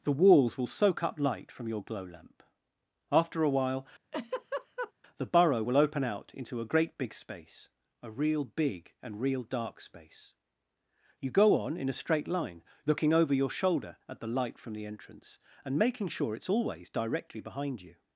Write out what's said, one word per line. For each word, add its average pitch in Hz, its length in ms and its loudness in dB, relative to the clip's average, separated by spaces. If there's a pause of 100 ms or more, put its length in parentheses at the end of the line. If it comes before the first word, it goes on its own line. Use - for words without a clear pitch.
The 151 80 0
walls 143 460 6
will 123 100 -2
soak 190 360 2
up 160 160 -4
light 127 320 -2
from 117 160 -8
your 107 160 -4
glow 104 200 -6
lamp. 85 380 -16 (680)
After 160 320 2
a 151 60 2
while, 135 360 0 (1300)
the - 80 -4
burrow 147 380 4
will 120 160 0
open 139 260 2
out 107 320 -6
into 123 260 -8
a 113 60 -6
great 160 320 -2
big 120 160 -6
space, - 540 -16 (340)
a 117 80 -12
real 151 340 -2
big 113 560 -4
and 107 200 -8
real 131 240 0
dark 117 360 -6
space. - 540 -20 (840)
You 131 100 -2
go 202 300 6
on 127 160 -4
in 151 120 -2
a 135 120 -4
straight 156 260 0
line, 143 380 -6 (220)
looking 151 260 2
over 160 220 4
your 135 160 2
shoulder 151 480 -2 (100)
at 127 100 -10
the - 80 -8
light 120 320 -2
from 120 140 -10
the 107 140 -6
entrance 104 520 -14 (260)
and 135 140 -2
making 220 300 0
sure 127 260 -2
it's - 140 -10
always 135 420 -2
directly 117 500 -4
behind 123 400 -8
you. 87 160 -20 (180)